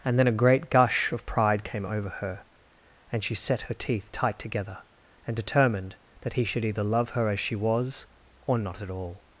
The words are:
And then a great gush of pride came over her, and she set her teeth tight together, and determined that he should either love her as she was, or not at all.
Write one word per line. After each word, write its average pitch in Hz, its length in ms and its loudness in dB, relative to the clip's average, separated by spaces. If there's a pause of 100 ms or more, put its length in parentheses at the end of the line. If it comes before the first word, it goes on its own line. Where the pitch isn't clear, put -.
And 123 140 2
then 127 100 6
a 120 40 4
great 123 380 4
gush - 420 4
of - 140 -6
pride 107 380 2
came 101 220 -6
over 101 240 -4
her, 95 340 -8 (680)
and 113 120 -2
she - 120 -4
set - 280 0
her - 100 -6
teeth - 380 -4
tight - 280 -2
together, 101 400 -6 (480)
and 113 80 -4
determined 110 600 0 (260)
that - 120 -6
he 123 100 0
should 110 220 -2
either 107 180 0
love 113 280 0
her 113 180 0
as 101 100 0
she - 160 -2
was, 113 520 -2 (400)
or 127 100 2
not 107 240 -4
at 98 80 -8
all. 92 340 -8 (160)